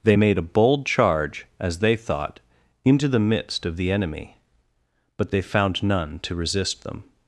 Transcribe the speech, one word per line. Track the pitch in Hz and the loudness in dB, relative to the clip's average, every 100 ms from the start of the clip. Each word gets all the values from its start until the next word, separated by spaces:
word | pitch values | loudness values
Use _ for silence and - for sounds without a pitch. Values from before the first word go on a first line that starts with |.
They | 110 | 4
made | 101 104 98 | 4 4 2
a | 82 | 0
bold | 110 117 143 | 2 2 2
charge, | 131 - 107 80 73 - - _ | -2 2 2 2 -2 -8 -20 _
as | 92 82 | -6 -2
they | 107 113 | 0 0
thought, | - 73 73 - _ _ _ _ | -2 -6 -6 -12 _ _ _ _
into | 131 139 143 | 2 2 2
the | 123 | 2
midst | 107 110 - - | 2 0 -2 -6
of | 95 | -6
the | 82 90 | -4 -2
enemy; | 101 87 76 - _ _ _ _ _ _ _ _ - | 0 -2 -6 -14 _ _ _ _ _ _ _ _ -6
but | 107 | -2
they | 101 | -2
found | - 107 98 90 | 0 0 0 0
none | 101 98 76 78 | -2 -2 -4 -10
to | - | -8
resist | 85 85 98 92 - | -6 -4 -4 -4 -8
them. | - - - _ | -12 -14 -16 _